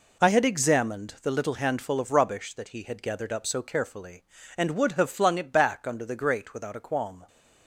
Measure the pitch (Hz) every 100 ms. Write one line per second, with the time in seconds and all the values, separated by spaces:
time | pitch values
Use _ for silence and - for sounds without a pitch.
0 | _ _ 185 214 254 175 135 143 113 104
1 | 104 - 147 135 147 123 139 123 - 135
2 | 123 147 135 101 - - 104 117 101 120
3 | 113 107 110 110 - 131 - 151 123 107
4 | 90 90 _ - - - 170 160 277 156
5 | 165 - 190 175 143 160 135 - - 117
6 | 113 120 143 117 - 117 104 110 - 147
7 | 104 90 87 _ _ _